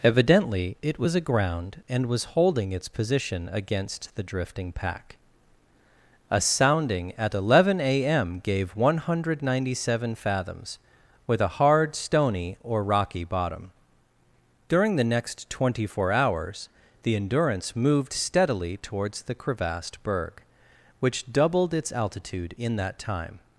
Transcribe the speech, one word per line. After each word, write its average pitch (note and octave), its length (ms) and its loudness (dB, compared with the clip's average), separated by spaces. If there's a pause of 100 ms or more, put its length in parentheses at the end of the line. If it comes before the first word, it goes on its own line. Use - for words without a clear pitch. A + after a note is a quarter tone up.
Evidently A#2 760 4
it D3+ 160 -4
was F3 160 0
aground G2 640 0 (100)
and B2+ 200 -2
was A#2 160 0
holding D3 480 2
its F#2 160 -6
position G#2+ 640 -4
against G2+ 640 -4
the A2 80 -6
drifting F2+ 480 -6
pack. - 460 -8 (1120)
A G#2 120 2
sounding A#2 760 2
at A2 180 -2
eleven D#3+ 440 4
A C3+ 240 0
M A2+ 380 0
gave G2 340 -2
one C3 220 2
hundred D#3+ 460 -2
ninety C3 400 -2
seven A#2 320 -2
fathoms, F2+ 640 -4 (480)
with F#2 140 2
a F#2+ 180 0
hard D3+ 360 6
stony G2 680 0
or A2 220 -2
rocky G2 400 2
bottom. F2+ 480 -4 (960)
During G3 280 2
the C3+ 80 2
next A#2 460 -2
twenty B2 360 0
four F#2+ 260 0
hours G2 580 -2 (340)
the A#2 120 2
Endurance G#2 600 -2
moved C#3 380 2
steadily G2+ 640 0
towards G#2 460 -6
the B2 120 -6
crevassed E2+ 680 -6
berg, F2+ 380 -4 (580)
which B2 320 -2
doubled E3 440 2
its - 160 -4
altitude F#2 680 -6
in A#2 180 -2
that F#2+ 220 -4
time. F#2 420 -6 (180)